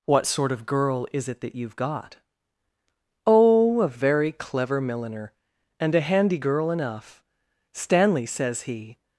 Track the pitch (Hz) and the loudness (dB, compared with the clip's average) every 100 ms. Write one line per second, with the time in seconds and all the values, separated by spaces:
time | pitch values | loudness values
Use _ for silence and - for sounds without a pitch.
0 | - 139 - - 139 123 113 139 139 127 | 2 2 2 -2 -2 -4 -4 -2 0 -2
1 | 123 143 131 120 120 123 117 - 131 147 | -4 -6 -8 -10 -10 -10 -10 -6 -6 -6
2 | - - _ _ _ _ _ _ _ _ | -12 -20 _ _ _ _ _ _ _ _
3 | _ _ - 220 226 226 226 233 175 120 | _ _ 4 6 8 6 4 2 -2 0
4 | 135 147 151 156 - 131 127 139 131 120 | 2 2 0 -4 -6 -4 -2 -2 -2 -4
5 | 117 110 107 _ _ _ _ _ 160 165 | -6 -10 -12 _ _ _ _ _ 0 2
6 | 147 190 202 175 135 147 160 170 131 107 | 2 2 2 0 -2 -2 -2 -4 -4 -8
7 | - - _ _ _ _ _ - - 180 | -14 -20 _ _ _ _ _ -14 0 4
8 | 208 156 113 - 127 120 - 117 110 - | 4 2 -4 -4 -4 -4 -8 -10 -12 -20
9 | _ | _